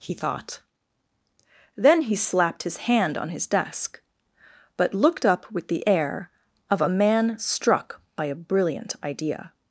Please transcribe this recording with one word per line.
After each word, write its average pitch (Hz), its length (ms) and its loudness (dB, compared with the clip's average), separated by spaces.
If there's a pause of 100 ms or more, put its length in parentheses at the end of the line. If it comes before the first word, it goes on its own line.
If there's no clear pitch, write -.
He - 140 -6
thought. - 460 -8 (1160)
Then 302 240 6
he 220 140 0
slapped 180 480 0
his - 140 -6
hand 202 400 0
on - 120 -6
his - 160 -6
desk - 560 -4 (800)
but 185 140 0
looked 269 320 2
up 180 240 2
with 190 160 -8
the - 200 -2
air 160 440 0 (400)
of 190 100 2
a 156 80 2
man 214 480 2
struck - 640 -2 (140)
by 156 100 -4
a 143 80 -4
brilliant 170 680 -2
idea. - 480 -6 (180)